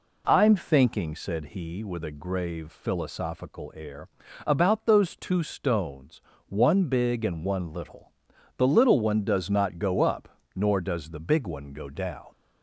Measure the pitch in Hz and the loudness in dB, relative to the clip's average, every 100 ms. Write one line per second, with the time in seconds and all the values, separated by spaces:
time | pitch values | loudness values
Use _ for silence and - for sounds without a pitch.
0 | _ _ - 156 214 202 - 147 127 - | _ _ 2 6 6 4 4 4 4 2
1 | 80 76 - 82 73 95 82 87 107 85 | -4 -6 -4 -4 -4 -8 -6 -6 -4 -4
2 | 78 73 90 92 87 82 80 - - 92 | -6 -8 -4 -2 -2 -6 -10 -8 -4 -2
3 | 78 - 82 82 82 - 76 - 78 69 | -4 -4 -6 -6 -12 -10 -12 -10 -12 -12
4 | 80 _ - - - 143 180 214 - 208 | -16 _ -20 -10 -2 2 2 2 4 4
5 | 190 - - 180 160 - 139 110 82 69 | 4 -4 -4 -2 -2 -4 0 0 -2 -8
6 | 76 - _ _ _ 101 127 196 160 123 | -18 -20 _ _ _ 2 4 4 2 0
7 | 123 120 107 82 90 95 85 82 80 - | 0 0 -2 -2 -2 -2 -4 -8 -10 -14
8 | - _ _ _ _ - 127 175 262 143 | -20 _ _ _ _ 0 4 4 6 4
9 | 107 107 101 98 90 101 98 87 98 92 | 4 0 2 -2 2 0 0 -2 -2 2
10 | 160 - - _ _ 95 104 98 87 85 | 0 -2 -12 _ _ -2 0 0 -2 -6
11 | 78 80 85 156 117 73 71 71 71 69 | -6 -10 -2 -2 -2 -8 -10 -12 -10 -8
12 | 92 78 - _ _ _ | -8 -8 -18 _ _ _